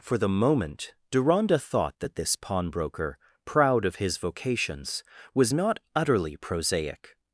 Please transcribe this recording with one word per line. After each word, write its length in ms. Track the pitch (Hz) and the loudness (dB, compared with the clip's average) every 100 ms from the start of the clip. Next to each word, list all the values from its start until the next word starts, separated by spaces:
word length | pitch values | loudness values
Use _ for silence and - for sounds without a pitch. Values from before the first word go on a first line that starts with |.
For 160 | - 120 | -2 0
the 100 | 101 | 2
moment, 680 | 98 123 147 80 - - _ _ | 2 2 2 -2 -8 -16 _ _
Deronda 480 | 131 135 185 220 156 | 2 4 2 2 0
thought 360 | - 117 76 - | 2 0 0 -4
that 160 | - | -8
this 200 | - 82 | -4 -4
pawnbroker, 840 | - - 95 87 85 76 - 78 69 _ _ | -4 -2 -2 -2 -2 -4 -4 -6 -6 _ _
proud 400 | - 151 139 123 | -2 2 4 4
of 120 | 98 - | 0 -2
his 200 | 98 - | -4 -2
vocations, 880 | 87 - 127 120 - 71 69 - _ - - | -6 -6 -4 -2 -4 -6 -10 -10 _ -20 -4
was 180 | 131 117 | 2 2
not 260 | 147 208 - _ | 2 0 -4 _
utterly 420 | 156 156 110 80 71 | -2 2 2 0 -8
prosaic. 800 | - 85 80 87 76 - - _ _ | -6 -4 0 -2 -2 -8 -20 _ _